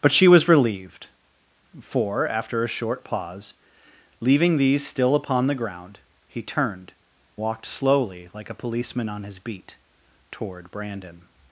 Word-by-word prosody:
But 145 - +5
she 185 +6 +8
was 175 -2 +9
relieved; 115 - +2 0.7
for, 100 - -2
after 115 +1 -3
a - - -1
short 120 +2 -4
pause, 95 +4 -7 0.7
leaving 150 +7 +4
these 140 +1 +2
still 130 -1 +1
upon 130 -3 +1
the 145 +1 +1
ground, 100 -5 -9 0.3
he - - -8
turned, 95 -3 -4 0.5
walked 110 +1 -5
slowly, 125 -11 0
like 105 0 -13
a - - -7
policeman 120 -1 -5
on 105 -1 -8
his 100 -2 -13
beat, 95 -2 -12 0.5
toward 90 -2 -10
Brandon. 100 -5 -10
115 Hz, 140 wpm, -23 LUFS, 100-135 Hz, 0.7 s, was